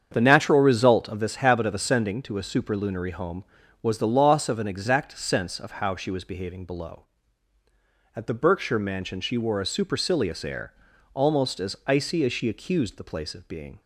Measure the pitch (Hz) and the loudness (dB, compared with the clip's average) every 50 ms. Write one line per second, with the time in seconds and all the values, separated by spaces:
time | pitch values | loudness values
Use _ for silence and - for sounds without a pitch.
0 | _ _ - 117 117 131 143 151 - - 160 139 139 139 127 107 120 123 117 98 | _ _ 0 4 8 8 8 8 8 6 6 6 6 6 4 6 8 6 6 6
1 | - - 110 104 110 104 - - 135 127 123 117 110 107 98 101 - - 135 120 | 2 -4 -6 -4 -4 -4 -4 2 4 4 4 4 2 -2 -2 -4 -2 0 0 0
2 | 110 101 95 127 135 - 110 98 92 - - 127 - - 107 101 101 101 95 90 | 0 -2 -4 -6 -8 -6 -6 -6 -6 -2 -4 -4 -2 -2 -4 -2 -2 -4 -4 -4
3 | 90 92 87 - 92 87 85 92 - _ _ _ _ _ _ _ - 117 107 - | -6 -6 -6 -8 -8 -8 -8 -10 -12 _ _ _ _ _ _ _ -2 -2 0 2
4 | 120 110 117 135 143 147 151 147 - - 123 110 107 104 92 98 98 120 127 139 | 0 2 4 6 6 6 6 4 2 -4 -4 -4 -4 -6 -6 -6 0 0 0 0
5 | - - - - - - - 110 90 90 - - - 110 - - 107 98 95 87 | 0 -6 -16 -12 -4 -2 -2 -2 -2 -4 -8 -12 -14 -14 -8 -4 -4 -4 -4 -4
6 | - 104 95 92 92 - 95 90 92 87 90 92 92 87 90 87 85 80 - - | -6 -6 -6 -6 -8 -10 -10 -8 -8 -10 -10 -12 -12 -10 -10 -10 -10 -12 -14 -18
7 | _ _ _ _ _ _ _ _ _ _ _ _ _ _ _ _ _ _ _ _ | _ _ _ _ _ _ _ _ _ _ _ _ _ _ _ _ _ _ _ _
8 | _ _ _ 113 107 - 117 113 - 165 196 - - - 127 107 101 98 95 95 | _ _ _ -10 -6 -6 -4 2 4 2 2 2 0 -2 -2 -2 -2 -2 -4 -6
9 | 92 - 98 92 - - 123 120 113 113 107 98 98 - - - 196 - 143 123 | -6 -8 -8 -8 -6 -4 -4 -2 -2 -2 -2 -2 -2 -4 -2 -2 -2 -2 -2 -4
10 | - - 185 151 110 87 80 - - 73 67 58 - - _ _ _ _ _ _ | -2 -2 0 0 0 -2 -4 -6 -8 -8 -8 -8 -10 -12 _ _ _ _ _ _
11 | _ _ _ - 135 151 156 139 131 123 - - 90 98 - _ _ - 139 143 | _ _ _ 0 0 2 2 2 0 -2 -4 -6 -6 -8 -8 _ _ 0 0 0
12 | 143 - - 165 143 123 - - - 117 104 - - - 185 170 123 92 - - | 0 -2 -2 0 0 0 -2 -2 -4 -4 -4 -6 -6 -2 -2 -2 -2 -2 -6 -14
13 | - - - 82 78 - - 87 - _ 95 80 73 69 65 - _ | -14 -10 -8 -8 -8 -8 -12 -14 -14 _ -12 -12 -12 -14 -16 -18 _